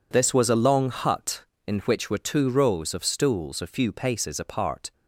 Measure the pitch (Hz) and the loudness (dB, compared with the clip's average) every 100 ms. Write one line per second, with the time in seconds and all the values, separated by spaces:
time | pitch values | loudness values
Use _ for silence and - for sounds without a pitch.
0 | _ 123 131 131 113 117 123 139 131 - | _ 2 4 4 4 4 4 4 0 -2
1 | 143 - - - _ _ - 101 - 110 | -2 -2 -4 -10 _ _ -6 -4 0 -2
2 | - 101 - 151 131 127 135 87 78 90 | 0 -4 0 0 2 4 2 2 -4 -4
3 | - - 143 101 73 71 - - 117 - | -4 0 0 0 -4 -8 -8 -2 -2 0
4 | 127 113 - 73 85 - 90 65 - _ | -4 -4 -6 -6 -6 -4 -4 -4 -12 _